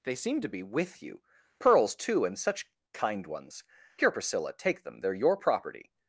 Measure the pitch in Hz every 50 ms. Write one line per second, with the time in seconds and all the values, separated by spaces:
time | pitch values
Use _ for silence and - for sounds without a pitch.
0 | _ 131 127 - - 220 285 311 226 - 95 90 92 98 107 151 180 175 - -
1 | - - - - _ _ _ _ _ _ _ _ - 247 226 156 110 101 - -
2 | - - 226 170 107 90 98 - - - 202 - - _ _ _ _ _ - -
3 | - 110 107 98 87 78 76 73 67 67 - - - _ - - - _ _ -
4 | 294 247 - 110 - - - 95 78 71 - - - 190 - - _ - 58 57
5 | 95 95 95 95 120 160 196 190 - 160 117 95 - 76 - - - _ _ _
6 | _